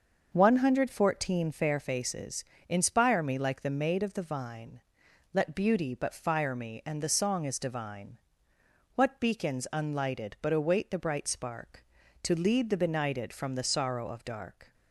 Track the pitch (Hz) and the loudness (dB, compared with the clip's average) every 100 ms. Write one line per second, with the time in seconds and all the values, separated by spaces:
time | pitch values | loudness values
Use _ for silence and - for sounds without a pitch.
0 | _ _ _ 175 202 254 269 262 262 - | _ _ _ 6 6 8 4 4 2 4
1 | 196 - - 180 160 - 156 147 - 127 | 2 2 -2 0 0 0 0 0 -2 -4
2 | 120 - 104 - - - - 180 175 233 | -4 -6 -8 -10 -12 -20 -4 0 2 4
3 | 247 202 147 131 135 131 143 139 156 185 | 4 4 0 0 -2 -2 -4 -2 0 0
4 | 202 202 170 143 120 117 117 123 _ _ | -2 -4 -6 -6 -6 -12 -16 -18 _ _
5 | _ _ _ 190 - 156 202 220 139 123 | _ _ _ -2 0 0 2 2 0 -2
6 | 151 - 170 156 143 123 113 113 - 151 | -6 -4 -2 0 0 -2 -8 -8 -6 -4
7 | 151 - 202 185 147 - 131 120 107 101 | 0 0 2 0 -2 -4 -4 -6 -8 -10
8 | 101 120 _ _ _ _ _ _ _ - | -14 -18 _ _ _ _ _ _ _ 2
9 | 262 - 233 214 156 131 - 156 151 147 | 2 2 -2 0 -2 -2 -4 -4 -2 -2
10 | 135 127 107 - 151 156 151 185 - 180 | -2 -4 -8 -4 0 0 2 2 0 -4
11 | 165 147 - - 123 117 - - _ _ | -2 -4 -4 -6 -6 -10 -16 -20 _ _
12 | _ _ - 165 185 247 233 190 170 156 | _ _ -2 2 4 2 0 0 0 0
13 | 147 127 110 - 139 127 - 156 131 123 | 0 -2 -6 -6 -6 -2 -2 0 0 -2
14 | 117 117 - 110 92 _ - _ _ | -6 -8 -10 -10 -12 _ -20 _ _